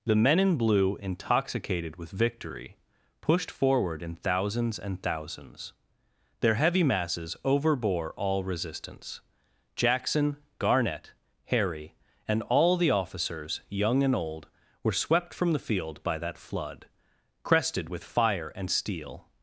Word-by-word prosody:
The 110 -2 +3
men 130 +11 +6
in 190 -3 +4
blue, 100 -5 +3
intoxicated 90 -3 -2
with 85 -2 -10
victory, 115 +5 -3 0.4
pushed 170 +4 +2
forward 125 - +1
in 85 -1 -7
thousands 105 +7 -1
and 95 -2 -6
thousands. 80 +2 -6 0.7
Their 110 -1 +4
heavy 170 +9 +4
masses 85 - 0
overbore 130 - +2
all 95 -1 -1
resistance. 90 -3 -6 0.5
Jackson, 135 +4 +2 0.2
Garnett, - - +1 0.3
Harry 90 -10 -1 0.3
and 110 +1 +1
all 175 +4 +4
the 175 -2 +4
officers, 85 -5 -2
young 110 +7 +2
and 135 -1 +3
old 80 -6 -5 0.4
were - - +2
swept 175 +2 +1
from 175 -2 +1
the 150 - -2
field 80 -8 -3
by 80 - -1
that 85 0 -6
flood, - - -8 0.6
crested - - +2
with - - -7
fire 100 -9 0
and 95 -1 -5
steel. - - -3
105 Hz, 130 wpm, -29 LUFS, 85-135 Hz, 0.7 s, men